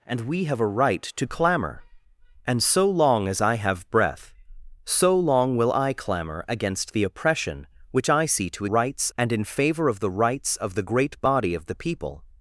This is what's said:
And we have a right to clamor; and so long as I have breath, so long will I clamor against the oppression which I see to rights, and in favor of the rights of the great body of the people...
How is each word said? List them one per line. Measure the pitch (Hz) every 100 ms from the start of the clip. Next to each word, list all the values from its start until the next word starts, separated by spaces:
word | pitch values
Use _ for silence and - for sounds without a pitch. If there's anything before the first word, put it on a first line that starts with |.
And | - 120
we | 113 175
have | 165 123
a | 107
right | 101 135 95
to | - - 135
clamor; | - 170 175 80 - - - _ _ - -
and | - 120
so | - 185 196
long | 180 151 117 95
as | 95
I | 107
have | 113 101 92 -
breath, | 113 92 - - - - - - -
so | - - 180
long | 185 165 131 127 123
will | 117
I | 127 135
clamor | 131 - 90 80 80 -
against | 113 101 95 -
the | 110
oppression | 95 - 160 156 - 71 73 - -
which | 127 127
I | 151
see | 160 - 92
to | -
rights, | 101 110 123 - - -
and | 120
in | 113
favor | 107 - 147 160 151
of | 104
the | 107
rights | 92 117 139 - -
of | 104
the | 92
great | 92 120 143 -
body | 131 135 98
of | 85 78
the |
people... | - 165 170 71 71 - -